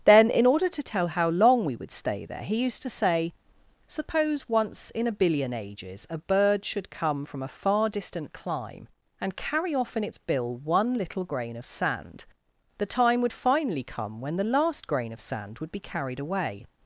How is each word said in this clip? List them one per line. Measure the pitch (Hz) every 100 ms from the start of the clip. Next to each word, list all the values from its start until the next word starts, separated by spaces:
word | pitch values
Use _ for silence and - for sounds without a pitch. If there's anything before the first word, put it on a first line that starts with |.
Then, | - 214 226
in | -
order | 247 302 370
to | -
tell | - 208 175
how | 175 170
long | 175 233 247
we | 175
would | 120 92
stay | - - 101
there, | 92 -
he | 123 220
used | 254 -
to | 247
say: | - 196 165 165 - _ _ _ _
"Suppose | - - - 320 302 294 -
once | 220 220 - -
in | -
a | 233
billion | 208 180 147 127
ages | 120 101 101 95 98 -
a | 160
bird | - 190 202 202
should | - 208 185
come | - 160 143
from | 143 139
a | 131
far | - 196 208 220
distant | 208 196 175 147
clime | - 185 151 107 92 104 _ _ _
and | 196 -
carry | - 311 349
off | 285 240
in | 226
its | 208 -
bill | - 139 120
one | 123 147 175 233
little | 247 180 185
grain | 185 135 117
of | 117 -
sand, | - 165 113 87 82 - _ _ _ _ -
the | 202
time | - 240 240
would | 240
finally | - 254 294 285 147
come | - - 107 110
when | 135 175
the | 214
last | 262 330 - -
grain | 143 117
of | 113
sand | - 117 101 113
would | 160
be | 202
carried | - 170 135 127
away. | 147 190 143 104 110 _